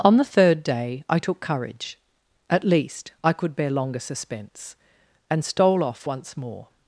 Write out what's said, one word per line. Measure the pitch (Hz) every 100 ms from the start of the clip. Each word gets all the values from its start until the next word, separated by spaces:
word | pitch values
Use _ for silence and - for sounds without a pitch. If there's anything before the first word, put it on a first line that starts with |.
On | 196 233
the |
third | 285 - 185 160
day | 151 120 120 127 -
I | 165
took | - 175
courage: | - 143 113 113 - - _ _ _ _ _
at | 175
least, | 208 170 127 - - _
I | 160
could | 165 170 139
bear | 147
longer | 139 131 123
suspense, | - 139 - 113 101 - - - _ _ _ _ _
and | 160
stole | - - 190 185
off | 143 117
once | 147 135 - -
more. | 123 101 104 _